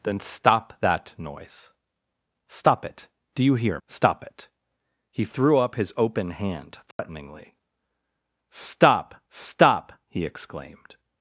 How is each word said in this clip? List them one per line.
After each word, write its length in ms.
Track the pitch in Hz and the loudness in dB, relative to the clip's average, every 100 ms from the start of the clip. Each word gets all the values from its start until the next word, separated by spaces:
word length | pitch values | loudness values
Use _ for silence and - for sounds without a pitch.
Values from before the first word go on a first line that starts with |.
"Then 160 | - 101 | -4 -6
stop 540 | - - 123 113 - - | -8 0 2 2 -2 -2
that 340 | 98 82 - - | 0 0 -4 -14
noise. 560 | 78 71 82 - - _ _ _ _ _ _ _ _ | -12 -12 -18 -20 -20 _ _ _ _ _ _ _ _
Stop 360 | - - 123 | 2 2 2
it, 220 | 82 - - _ _ | -4 -16 -20 _ _
do 80 | - | 0
you 120 | 131 | 2
hear? 240 | 127 113 76 _ | 4 0 -2 _
Stop 380 | - - 80 | 0 2 2
it." 240 | - - - _ _ _ _ _ _ | -12 -20 -20 _ _ _ _ _ _
He 140 | - 104 | -6 -6
threw 320 | - 139 143 | 0 4 4
up 180 | 123 - | 2 -2
his 160 | 98 - | -4 0
open 320 | 113 110 90 | 0 0 -6
hand 480 | 85 101 80 64 - _ | -6 -6 -6 -12 -20 _
threateningly. 720 | - 87 78 71 76 - _ _ _ _ _ _ _ _ _ _ | -12 -12 -14 -16 -20 -20 _ _ _ _ _ _ _ _ _ _
"STOP 640 | - - - 156 107 - - _ | -8 -8 4 4 4 -4 -20 _
stop!" 640 | - - - 156 98 - - _ | -14 -14 2 4 4 -6 -20 _
he 160 | 87 78 | -6 -6
exclaimed. 720 | - - 76 69 - - - _ _ | -8 -14 -14 -16 -20 -20 -20 _ _